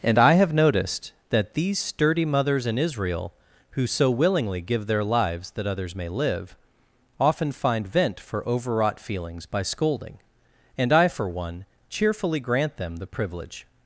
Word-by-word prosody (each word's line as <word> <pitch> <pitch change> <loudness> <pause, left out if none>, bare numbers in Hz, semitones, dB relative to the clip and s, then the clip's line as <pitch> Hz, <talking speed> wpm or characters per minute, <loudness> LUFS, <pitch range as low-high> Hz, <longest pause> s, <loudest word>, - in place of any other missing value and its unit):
And 115 0 +3
I 120 +7 +9
have 180 -2 +5
noticed 145 - +2 0.2
that 105 -5 +1
these 190 +6 0
sturdy 160 +2 +2
mothers 140 -3 +1
in 115 -1 -1
Israel, 105 - -2 0.4
who 130 -2 -1
so 135 +2 +3
willingly 125 - +1
give 105 +4 -3
their 105 -1 +1
lives 100 -5 -1
that 105 +2 -6
others 95 -2 -5
may 90 -3 -7
live, 100 -4 -3 0.6
often 150 +1 +2
find 120 -6 -1
vent 95 - +1
for - - -7
overwrought 120 -3 0
feelings 85 -5 -8
by 100 +3 -3
scolding; 150 +7 -2 0.6
and 125 0 +1
I, 165 +3 +8
for 110 - -4
one, 90 +1 -8 0.2
cheerfully 210 - 0
grant 135 +4 -1
them 85 -3 -7
the 95 - -10
privilege. 90 -5 -8
115 Hz, 160 wpm, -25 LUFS, 95-150 Hz, 0.6 s, I